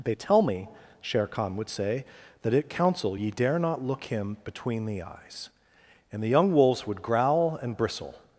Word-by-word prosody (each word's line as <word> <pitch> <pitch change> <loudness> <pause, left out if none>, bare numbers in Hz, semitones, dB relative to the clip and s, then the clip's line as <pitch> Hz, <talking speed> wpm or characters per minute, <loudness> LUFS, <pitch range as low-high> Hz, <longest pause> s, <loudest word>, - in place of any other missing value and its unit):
'They 115 -4 -1
tell 210 - +5
me,' 95 - -2 0.3
Shere 105 - 0
Khan 100 -4 -4
would 110 +2 -6
say, 110 +6 -3 0.4
'that 115 - -1
at 145 +2 +3
Council 180 - +1
ye 105 +1 -3
dare 130 +9 +1
not 165 -6 -1
look 135 +1 -4
him 105 -3 -5
between 115 -3 -5
the 100 -4 -5
eyes'; - - -13 0.6
and 105 +1 -7
the 110 - -2
young 165 +9 +5
wolves 130 -4 +5
would 105 -2 -6
growl 150 +8 +3
and 120 -3 -6
bristle. - - -3
120 Hz, 185 wpm, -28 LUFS, 105-145 Hz, 0.6 s, tell